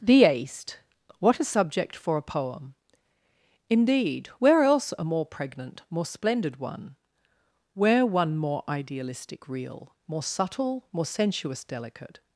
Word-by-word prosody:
THE 250 +3 +10
EAST. - - -4 0.4
What 245 +6 +5
a - - +2
subject 190 - 0
for 165 -3 -2
a 150 - -5
poem! 135 -2 -6 1.0
Indeed, 235 +3 +2
where 295 +4 +7
else 285 0 +4
a - - -6
more 160 -1 -1
pregnant, 130 -3 -11
more 170 -1 -3
splendid 215 - -2
one? 135 +1 -11 0.8
Where 220 +5 +5
one 175 -8 +1
more 145 -2 -3
idealistic 135 -1 -8
real, 130 -1 -10
more 160 0 -5
subtle, 255 - -3
more 165 -3 -2
sensuous 180 - -2
delicate? 115 -3 -12
165 Hz, 130 wpm, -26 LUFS, 140-235 Hz, 1.0 s, THE